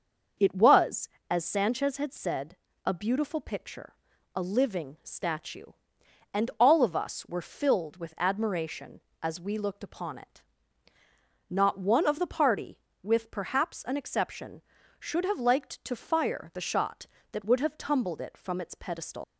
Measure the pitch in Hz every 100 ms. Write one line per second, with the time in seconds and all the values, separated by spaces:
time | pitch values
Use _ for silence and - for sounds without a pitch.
0 | _ _ _ _ 196 190 226 233 123 -
1 | - _ _ 175 - 202 202 247 277 269
2 | 285 - 180 143 147 - _ _ - 175
3 | 208 262 294 311 - 214 - - - _
4 | _ _ _ - 180 214 269 185 135 151
5 | - - 170 156 - - 71 _ _ _
6 | _ _ _ 208 233 - 247 320 220 151
7 | - - - 175 - - 285 214 160 175
8 | 165 - 180 196 220 180 160 - 135 -
9 | _ _ 165 165 180 214 202 - 196 -
10 | 170 127 - - _ _ _ _ _ _
11 | _ _ _ _ _ 185 196 - 185 247
12 | 349 294 339 - 277 190 135 - _ _
13 | 196 226 - - 180 262 330 - - 277
14 | - 220 180 - 117 90 _ _ _ _
15 | - 330 359 359 240 254 - - - 240
16 | - 320 254 - - 185 - 202 131 -
17 | - _ _ - 196 240 294 - - 277
18 | 185 156 127 - - 180 175 - - 165
19 | - - -